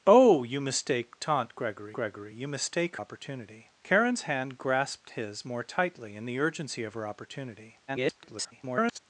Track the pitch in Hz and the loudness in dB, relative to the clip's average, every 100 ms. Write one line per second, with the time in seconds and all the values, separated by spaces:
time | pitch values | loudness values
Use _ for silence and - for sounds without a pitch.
0 | - 226 254 160 120 139 139 127 - 127 | 10 10 10 8 4 -2 -2 -2 0 -2
1 | 117 - - 147 117 - 120 101 104 110 | -2 -10 -2 0 0 -6 -6 -6 -12 -6
2 | 110 104 104 110 139 139 - 180 170 - | -6 -6 -14 -10 -8 -6 -4 -2 -4 -6
3 | 104 113 - 135 107 110 - _ - 190 | -10 -12 -12 -12 -12 -20 -20 _ 2 4
4 | 240 240 - 139 131 131 135 131 139 - | 4 0 -2 -2 -4 -4 0 2 0 -6
5 | - - 107 104 131 120 120 - 180 175 | -12 -8 -8 -8 -8 -8 -4 -2 -2 -4
6 | 110 104 120 123 156 156 139 - 110 113 | -14 -12 -8 -2 -2 -2 -10 -8 -8 -6
7 | 107 104 110 - 131 107 110 - - 131 | -8 -10 -12 -12 -12 -14 -20 -20 -8 -2
8 | 135 - - 110 - - 131 127 233 - | -2 -4 -16 -12 -12 -10 -6 -2 -2 -2